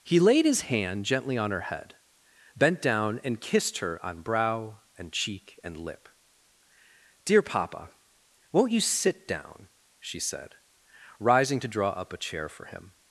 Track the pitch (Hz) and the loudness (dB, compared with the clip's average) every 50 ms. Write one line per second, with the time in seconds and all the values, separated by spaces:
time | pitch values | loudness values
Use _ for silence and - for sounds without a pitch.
0 | _ - 175 170 175 208 254 311 320 311 262 - - - 123 107 98 90 95 101 | _ 4 4 6 8 8 6 6 6 4 2 2 0 0 0 0 0 -2 -4 -4
1 | 98 101 131 131 117 135 131 120 107 104 101 87 - - - 76 - - - _ | -2 0 -2 -2 0 -2 -2 0 0 0 -2 -2 -4 -6 -8 -8 -10 -14 -20 _
2 | _ _ _ _ _ _ _ _ _ - _ - 139 156 180 175 - 131 113 107 | _ _ _ _ _ _ _ _ _ -20 _ 2 4 4 4 2 0 0 2 2
3 | 107 107 107 127 - 131 117 110 - - - 214 - - - - - 87 82 - | 0 0 -2 -4 -4 -4 -6 -4 -4 0 0 0 0 0 -6 -4 -6 -6 -6 -6
4 | - 92 87 82 82 110 113 113 113 113 113 113 110 110 107 107 _ _ _ - | -8 -10 -10 -8 -6 -2 0 0 0 0 -2 -4 -8 -12 -16 -20 _ _ _ -14
5 | 87 82 - - - 113 101 95 _ - - - - 87 82 78 82 80 - _ | -14 -10 -6 -6 -6 -6 -8 -10 _ -20 -20 -16 -14 -14 -12 -10 -10 -10 -12 _
6 | _ - _ _ _ _ _ _ _ _ _ _ _ _ _ _ _ _ _ _ | _ -20 _ _ _ _ _ _ _ _ _ _ _ _ _ _ _ _ _ _
7 | _ _ _ _ _ - 208 214 - - - 104 85 - - 80 78 - _ _ | _ _ _ _ _ 4 4 4 4 4 -2 -2 -2 -2 -8 -14 -16 -18 _ _
8 | _ _ _ _ _ _ _ _ _ _ - 170 220 240 226 226 190 - - - | _ _ _ _ _ _ _ _ _ _ 2 4 4 4 2 0 2 0 -2 0
9 | - 220 - - - - 92 76 - - - - 98 - _ _ _ _ _ _ | 0 0 -2 -2 -8 -8 -8 -8 -8 -14 -20 -20 -20 -20 _ _ _ _ _ _
10 | - - - 80 - - - 69 71 - - _ _ _ _ _ _ _ - - | -16 -14 -10 -8 -8 -6 -8 -8 -12 -16 -20 _ _ _ _ _ _ _ -20 -20
11 | - - - _ 104 117 123 131 135 135 143 127 131 120 107 107 98 98 - 90 | -20 -20 -16 _ 4 4 6 6 4 2 0 -2 -2 -4 -2 0 0 0 0 -4
12 | 92 _ 90 - - - - 80 78 76 - - 85 - - 87 90 95 _ _ | -8 _ -10 -10 -10 -8 -6 -6 -6 -8 -10 -14 -18 -16 -16 -16 -16 -18 _ _
13 | _ _ | _ _